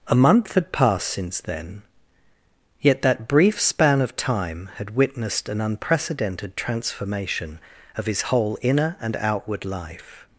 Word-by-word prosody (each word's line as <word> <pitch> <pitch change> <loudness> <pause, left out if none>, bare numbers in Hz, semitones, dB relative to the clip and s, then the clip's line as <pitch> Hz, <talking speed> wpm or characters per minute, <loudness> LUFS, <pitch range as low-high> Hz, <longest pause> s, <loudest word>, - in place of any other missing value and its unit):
A - - +3
month 195 - +6
had 185 -2 +1
passed 115 -9 +2
since 90 -1 -4
then, 90 +5 -9 1.0
yet 140 -2 +4
that 125 -4 +1
brief 170 - +5
span 145 -4 +4
of 125 -1 -2
time 95 -8 -3
had 105 +2 -9
witnessed 130 -6 0
an 105 +1 -4
unprecedented 110 - -2
transformation 100 -8 -4 0.4
of 110 - -4
his 110 -2 0
whole 110 -4 0
inner 145 +6 +1
and 115 -1 -3
outward 105 -1 -3
life. 90 -3 -10
110 Hz, 140 wpm, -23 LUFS, 95-135 Hz, 1.0 s, month